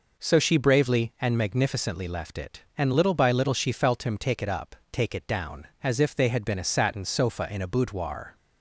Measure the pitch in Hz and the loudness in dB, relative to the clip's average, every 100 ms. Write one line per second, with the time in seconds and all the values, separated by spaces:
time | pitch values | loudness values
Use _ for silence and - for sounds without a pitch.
0 | _ _ - 165 - 160 135 135 127 123 | _ _ 2 4 4 4 6 4 4 2
1 | 113 _ 123 117 104 127 135 127 - 87 | 0 _ 0 0 0 0 0 0 -4 -4
2 | 87 87 80 - - - _ - 139 131 | -6 -6 -8 -10 -12 -16 _ -2 2 4
3 | 190 165 127 123 135 127 135 - 135 123 | 2 4 4 4 2 0 -2 0 0 0
4 | 123 104 - 117 98 95 - - _ - | -4 -4 -2 -2 -4 -6 -8 -18 _ -2
5 | 113 92 - 107 78 76 - _ 139 120 | -2 -2 -4 -4 -4 -12 -18 _ -2 2
6 | 147 - 127 123 104 95 90 - 107 101 | 0 2 0 0 -2 -4 -2 0 0 -2
7 | 92 - 123 - 82 101 90 123 123 95 | -6 -2 -2 -2 -6 -4 -2 -2 -2 -4
8 | 80 69 - _ _ _ | -6 -8 -12 _ _ _